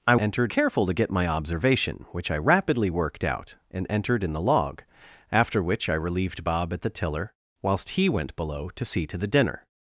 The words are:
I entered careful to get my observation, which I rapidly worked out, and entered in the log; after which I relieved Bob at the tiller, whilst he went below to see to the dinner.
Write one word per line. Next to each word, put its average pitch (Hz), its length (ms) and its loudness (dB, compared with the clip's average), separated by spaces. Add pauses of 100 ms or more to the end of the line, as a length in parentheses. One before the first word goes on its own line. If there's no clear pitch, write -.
I 120 120 8
entered 123 320 2
careful 262 400 2
to 90 80 0
get 110 160 2
my 92 160 2
observation, 82 840 0
which 87 180 -6
I 78 80 0
rapidly 123 500 2
worked 82 360 -2
out, - 320 -4 (160)
and 92 180 -4
entered 107 320 0
in 82 100 -2
the 78 80 -4
log; 92 420 0 (500)
after 113 280 2
which 90 300 0
I 80 60 2
relieved 87 480 -2
Bob 85 280 -2
at 90 100 -4
the 113 80 -2
tiller, 82 420 -4 (320)
whilst 98 260 0
he 190 180 2
went 87 280 -2
below 78 400 -4
to 113 100 -4
see 82 220 -2
to 92 100 -8
the 95 80 -2
dinner. 104 400 0 (220)